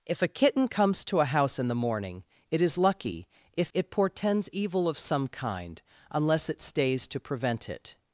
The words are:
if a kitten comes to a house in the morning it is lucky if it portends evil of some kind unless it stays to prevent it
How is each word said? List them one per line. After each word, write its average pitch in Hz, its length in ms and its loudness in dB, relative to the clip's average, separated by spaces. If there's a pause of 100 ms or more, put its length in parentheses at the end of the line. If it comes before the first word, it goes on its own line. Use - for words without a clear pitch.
if - 160 -2
a 180 60 2
kitten 262 400 4
comes 196 380 2
to 190 140 2
a 151 60 6
house 139 340 2
in 127 80 0
the 120 80 0
morning 107 480 -2 (260)
it 160 120 2
is 175 160 2
lucky 131 500 0 (260)
if - 200 -2
it 185 160 -2
portends 202 640 0
evil 185 360 0
of 156 100 -2
some 139 300 -2
kind 90 540 -8 (300)
unless 156 380 0
it 151 100 -6
stays 131 480 -2
to 131 120 -6
prevent 120 500 -4
it - 260 -12 (180)